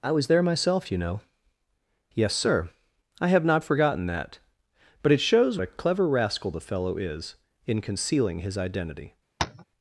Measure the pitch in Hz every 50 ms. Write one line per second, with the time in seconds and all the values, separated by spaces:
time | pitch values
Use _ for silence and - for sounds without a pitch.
0 | - 131 156 151 131 - 165 175 180 175 165 156 - 175 185 185 - - 98 90
1 | 87 85 87 101 - _ _ _ _ _ _ _ _ _ _ _ _ _ _ _
2 | _ _ _ 113 107 104 - - - 233 160 90 90 - _ _ _ _ _ _
3 | _ _ _ - 170 180 185 180 160 165 156 160 - - 147 139 151 147 - 85
4 | 90 87 85 82 - - - - _ _ _ _ _ _ _ _ _ _ _ _
5 | - 147 147 135 - - 233 233 247 262 233 90 92 - _ - - 175 185 196
6 | 190 156 139 123 113 101 - - - 98 80 82 - - 104 92 90 92 90 98
7 | 98 85 76 80 82 - - _ _ _ _ _ _ - 113 107 - - 101 92
8 | - - - 143 117 95 82 85 85 98 95 101 92 92 90 98 87 80 71 -
9 | 73 87 _ _ _ _ _ _ - - - - - _ _ _